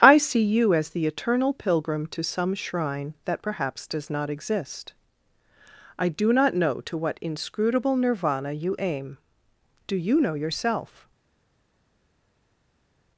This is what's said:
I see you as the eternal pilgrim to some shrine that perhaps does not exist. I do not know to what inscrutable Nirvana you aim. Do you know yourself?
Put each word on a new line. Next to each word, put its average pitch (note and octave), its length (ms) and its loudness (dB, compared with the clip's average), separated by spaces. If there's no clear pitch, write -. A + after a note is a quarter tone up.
I C#4 140 12
see A#3+ 240 2
you G#3+ 320 4
as D#3 160 2
the E3 160 -2
eternal B3 480 0
pilgrim D#3+ 540 0
to - 160 -6
some F3+ 320 -2
shrine D3 580 -4
that - 180 -4
perhaps C#3+ 420 -4
does D#3 240 -8
not D3 220 -4
exist. - 640 -6
I F3+ 100 0
do G#3+ 240 0
not C4+ 220 2
know D3+ 260 0
to - 160 -8
what D#3 220 -4
inscrutable A3+ 800 -2
Nirvana E3 560 0
you D#3+ 260 -4
aim. C#3 380 -4
Do G3 100 -2
you A3+ 240 2
know D#3+ 140 0
yourself? D#3+ 680 -4